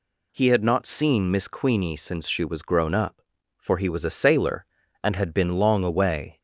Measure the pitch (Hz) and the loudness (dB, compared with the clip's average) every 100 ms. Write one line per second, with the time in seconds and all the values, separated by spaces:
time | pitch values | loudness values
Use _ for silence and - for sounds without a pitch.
0 | _ _ _ - 127 120 110 123 - - | _ _ _ 0 4 4 4 0 0 0
1 | 151 120 92 95 - - 135 110 87 76 | 2 2 2 0 -2 -2 0 0 -2 -4
2 | - 87 - - 80 80 - 87 80 95 | -6 -6 -4 -4 -4 -6 0 0 2 0
3 | 95 _ _ _ _ _ - 90 95 82 | -2 _ _ _ _ _ -4 -2 0 -2
4 | 82 - 135 156 80 - _ _ _ _ | -4 0 2 2 0 -4 _ _ _ _
5 | 101 92 92 87 87 90 104 107 90 82 | -4 -2 -2 0 0 2 2 2 0 0
6 | 98 76 80 _ | 0 -2 -8 _